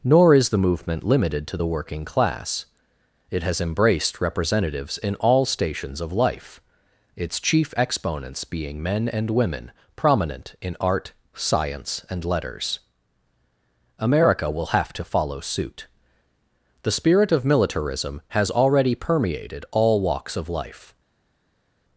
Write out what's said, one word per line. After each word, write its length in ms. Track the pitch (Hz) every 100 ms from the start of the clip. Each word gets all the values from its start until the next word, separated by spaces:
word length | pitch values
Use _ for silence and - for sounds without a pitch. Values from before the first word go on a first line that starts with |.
Nor 300 | 127 160 175
is 160 | 143 123
the 80 | 101
movement 460 | 95 87 - 82
limited 440 | 95 135 87 76 76
to 100 |
the 120 | 85 85
working 380 | 80 - 76
class; 640 | 78 - 107 58 - - - _ _ _ _ _ _
it 120 | 92
has 180 | 85 85
embraced 600 | 85 80 113 82 - -
representatives 760 | 85 - 82 107 85 71 71 -
in 180 | 101 101
all 280 | 113 131
stations 560 | 131 - 87 73 69 69
of 120 | 82
life, 480 | 92 120 67 - - _ _ _ _ _ -
its 240 | 85 -
chief 340 | - 160 151 -
exponents 680 | - - 87 76 65 65
being 360 | - 85 73 73
men 280 | 82 107 117
and 200 | 110 110
women 440 | 113 107 65 60 _ _ -
prominent 580 | 156 131 80 71 - -
in 140 | 92 -
art, 360 | 92 95 - _ _
science, 720 | - - 82 73 71 60 - -
and 160 | 90
letters. 540 | 85 85 65 52 - - _ _ _ _ _ _ _ _ _ _ _ -
America 500 | 110 147 156 90 -
will 180 | 78 80
have 260 | 101 -
to 100 | -
follow 380 | 87 92 76 69
suit. 480 | - - 73 - - _ _ _ _ _ _ _ _ _
The 100 | 113
spirit 400 | - 165 185 208
of 120 | 151
militarism 760 | 131 143 95 80 73 67 73 71 _
has 240 | 107 101
already 420 | - 135 139 131
permeated 680 | 120 - 165 101 69 50 73 -
all 280 | 110 113 107
walks 360 | 92 69 - 95
of 120 | 80
life. 460 | 82 65 - - _ _ _ _ _ _ _ _ _ _